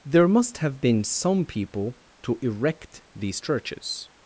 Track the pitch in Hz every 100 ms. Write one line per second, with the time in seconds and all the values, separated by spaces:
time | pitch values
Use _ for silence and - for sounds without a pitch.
0 | 143 170 175 220 240 - 156 135 123 113
1 | 104 - 175 190 160 107 98 104 104 -
2 | _ _ - 117 127 104 143 165 - -
3 | _ 101 98 - - 131 - - - -
4 | - _